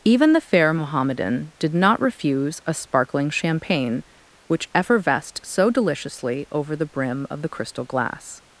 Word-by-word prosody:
Even 255 +8 +7
the 325 - +5
fair 165 - +4
Mohammedan 140 -2 -2
did 160 0 -1
not 195 +6 +5
refuse 150 - -1
a 165 - -1
sparkling 140 0 0
champagne 150 -7 -1 0.4
which 165 0 -1
effervesced 195 +3 +1
so 190 +3 +3
deliciously 145 - -2
over 150 +1 -3
the 160 +1 -3
brim 135 -1 -4
of 150 - -9
the 160 - -3
crystal - - -8
glass. - - -5
155 Hz, 145 wpm, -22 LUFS, 140-185 Hz, 0.4 s, Even